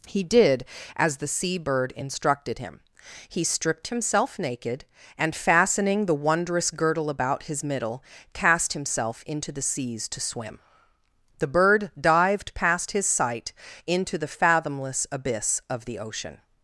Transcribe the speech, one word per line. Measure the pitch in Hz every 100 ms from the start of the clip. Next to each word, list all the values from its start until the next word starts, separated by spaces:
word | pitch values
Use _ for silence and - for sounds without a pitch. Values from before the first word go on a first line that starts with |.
| -
He | 196
did | 170 240 180 127 - - -
as | - 160 139
the | 143
sea | - 185 180
bird | 147 131 127
instructed | - 139 - 151 139 - 113
him; | 92 - _ _ - - -
he | 180
stripped | 160 - 160 160 -
himself | 240 220 208 262 -
naked, | 151 123 120 127 - _ - -
and, | 160
fastening | - - 170 190 - 196 202
the | 202
wondrous | 147 147 160 175 175 170
girdle | 156 160 160 151
about | 139 127 139
his | - 147
middle, | 147 135 113 123 - - -
cast | - 190 165 -
himself | 160 139 - 113 -
into | - 151 147
the | 143
seas | - - 123 113 -
to | -
swim. | - 120 107 - _ _ _ _ _ _ _ _
The | 151
bird | 160 190 208 208 -
dived | 165 165 180 202 -
past | - 180 175 -
his | 202 190
sight | - 123 117 - _ - - -
into | 180 185 175
the | 147
fathomless | - 175 165 156 139 135 - -
abyss | 143 135 110 - - -
of | 127 117
the | 104
ocean. | 110 - 80 71 _ _